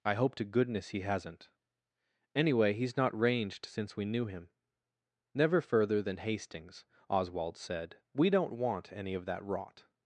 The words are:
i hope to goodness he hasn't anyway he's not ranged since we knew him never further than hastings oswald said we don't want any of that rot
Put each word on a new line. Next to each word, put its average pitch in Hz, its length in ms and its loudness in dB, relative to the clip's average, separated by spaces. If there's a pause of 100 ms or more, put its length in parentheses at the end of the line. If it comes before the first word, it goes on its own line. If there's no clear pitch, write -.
i 104 120 2
hope 127 200 2
to - 80 -4
goodness 110 460 0
he 98 120 -4
hasn't 92 480 -4 (840)
anyway 123 400 4
he's 120 240 -2
not 127 200 2
ranged 117 480 0
since - 300 -6
we 101 100 -2
knew 117 200 0
him 90 240 -10 (840)
never 156 280 4
further 107 400 4
than 95 160 -4
hastings 87 680 -8 (240)
oswald 90 480 -2
said 85 400 -8 (160)
we 165 160 4
don't 180 280 2
want 117 340 -2
any 95 220 -6
of 90 120 -4
that 92 180 -6
rot 95 420 -6 (200)